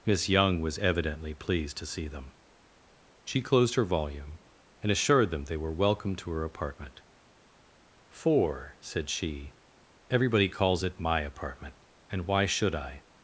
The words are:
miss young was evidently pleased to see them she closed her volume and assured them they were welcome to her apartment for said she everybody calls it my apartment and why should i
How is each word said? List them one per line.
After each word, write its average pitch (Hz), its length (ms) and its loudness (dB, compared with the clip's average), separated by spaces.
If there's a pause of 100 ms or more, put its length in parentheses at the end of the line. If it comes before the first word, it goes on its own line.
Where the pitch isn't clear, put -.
miss 101 240 0
young 95 340 4
was 80 180 -4
evidently 80 560 0
pleased 80 420 -4
to - 80 -10
see 80 220 -8
them 69 260 -12 (880)
she - 180 -4
closed 123 340 4
her 120 100 4
volume 73 540 -2 (420)
and 104 100 0
assured 117 380 4
them 73 160 -4
they 80 120 -4
were 78 140 -4
welcome 98 460 2
to - 140 -8
her 80 120 -2
apartment 73 580 -8 (1080)
for 90 720 0
said 78 280 -6
she 71 440 -6 (560)
everybody 113 380 4
calls 92 360 2
it 92 160 -6
my 82 220 0
apartment 71 540 -10 (340)
and 92 180 -4
why 98 180 2
should 95 280 0
i 71 300 -8 (200)